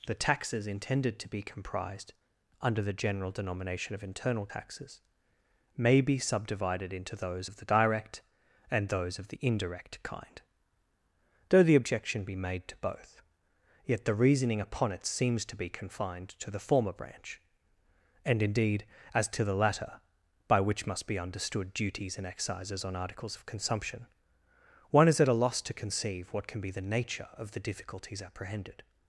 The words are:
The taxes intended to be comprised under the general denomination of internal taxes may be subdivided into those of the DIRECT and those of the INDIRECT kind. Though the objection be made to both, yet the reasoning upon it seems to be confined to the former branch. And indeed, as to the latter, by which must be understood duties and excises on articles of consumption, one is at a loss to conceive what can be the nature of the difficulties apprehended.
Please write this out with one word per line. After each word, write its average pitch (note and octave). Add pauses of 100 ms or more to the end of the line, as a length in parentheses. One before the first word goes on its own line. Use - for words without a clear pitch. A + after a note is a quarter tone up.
The A2
taxes -
intended G#2+
to -
be G2+
comprised F#2+ (460)
under A2
the G2+
general G2
denomination F#2
of G2
internal G2+
taxes - (760)
may B2+
be C3
subdivided G2
into F#2
those F#2
of F#2+
the -
DIRECT A2 (500)
and G2+
those F2+
of F#2+
the -
INDIRECT G2+
kind. - (1040)
Though F#3
the D#3+
objection A2+
be F#2+
made F#2
to -
both, - (600)
yet A#2
the A2
reasoning B2
upon G#2+
it -
seems A#2+
to -
be F2+
confined F#2 (100)
to -
the G2
former A2+
branch. - (840)
And A2+
indeed, G#2 (280)
as A2
to -
the G2+
latter, - (480)
by G#2
which G2
must G2
be G2+
understood F#2
duties G2
and F#2+
excises F#2+
on F#2
articles F#2
of -
consumption, - (840)
one D#3
is D#3
at C3+
a B2
loss A#2
to -
conceive G2
what G#2
can G#2+
be F#2+
the F#2+
nature G#2+
of G#2+
the B2
difficulties G2
apprehended. G2 (260)